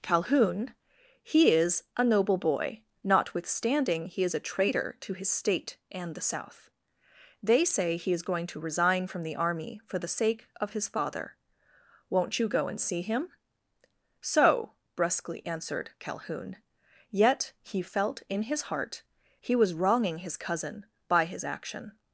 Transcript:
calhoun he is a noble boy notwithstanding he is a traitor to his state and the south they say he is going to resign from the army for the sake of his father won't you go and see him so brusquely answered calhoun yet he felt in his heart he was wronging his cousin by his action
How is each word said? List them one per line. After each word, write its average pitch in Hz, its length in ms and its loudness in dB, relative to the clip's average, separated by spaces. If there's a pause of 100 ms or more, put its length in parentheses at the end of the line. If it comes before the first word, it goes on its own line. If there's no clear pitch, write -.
calhoun 190 720 2 (500)
he 311 280 6
is 165 320 2 (120)
a 247 80 2
noble 202 340 4
boy 156 460 -2 (200)
notwithstanding 190 1040 0
he 185 180 -4
is 180 100 0
a 151 60 -2
traitor 151 600 -2
to 196 120 -8
his 190 160 -6
state - 480 -2 (140)
and 175 240 -8
the 175 60 -8
south - 480 -8 (760)
they 240 220 4
say 170 320 0
he 180 160 0
is 175 80 -2
going 175 260 -2
to - 120 -10
resign 175 480 2
from 170 160 -8
the 160 120 -6
army 170 500 -4
for 185 140 -6
the 175 80 -6
sake 220 400 -2 (120)
of 208 140 -4
his 208 140 -4
father - 480 -6 (760)
won't 185 300 0
you 226 80 2
go 156 220 0
and - 100 -6
see - 220 -4
him 233 280 -2 (920)
so 151 500 4 (240)
brusquely - 500 -4
answered 165 440 -6 (100)
calhoun - 580 -8 (540)
yet 220 400 4 (100)
he 190 200 -4
felt - 480 -2
in 202 140 -2
his 277 200 -4
heart - 400 -6 (380)
he 247 140 0
was 208 180 4
wronging 185 460 2
his 175 180 -10
cousin 170 480 -6 (220)
by 170 180 4
his 180 200 -8
action - 520 -10 (160)